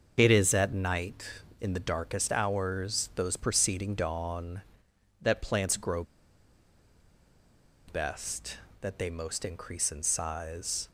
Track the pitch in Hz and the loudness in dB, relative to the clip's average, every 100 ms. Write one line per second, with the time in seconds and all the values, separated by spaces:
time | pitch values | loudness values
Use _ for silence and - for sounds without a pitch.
0 | _ - 117 110 95 101 98 101 90 90 | _ 6 8 10 8 4 2 2 0 0
1 | 90 - - - - - 101 90 95 82 | -4 -10 -14 -14 -18 -6 -2 -2 0 -2
2 | 85 101 - - 101 101 92 95 95 110 | -2 -4 0 2 2 0 0 -2 -2 -4
3 | - - 90 - 120 - - 92 98 98 | -4 -2 -2 0 0 2 2 0 -2 0
4 | 82 82 85 85 85 90 - - _ _ | 0 -2 -4 -4 -6 -10 -12 -20 _ _
5 | _ _ 113 110 - 110 95 - 95 87 | _ _ 0 0 2 0 2 0 0 -2
6 | 87 _ _ _ - - _ - - - | -4 _ _ _ -20 -20 _ -20 -20 -20
7 | - - - - - _ - _ - 82 | -20 -20 -20 -20 -20 _ -20 _ -8 -4
8 | 76 - - - - - - - 101 - | -4 -4 -8 -8 -8 -14 -16 -8 -8 -4
9 | 92 82 82 - 92 85 - 85 - 73 | -4 -2 -4 -4 -6 -8 -10 -2 -2 0
10 | - - 80 80 82 85 87 - - | -2 0 -2 -4 -6 -8 -4 -6 -4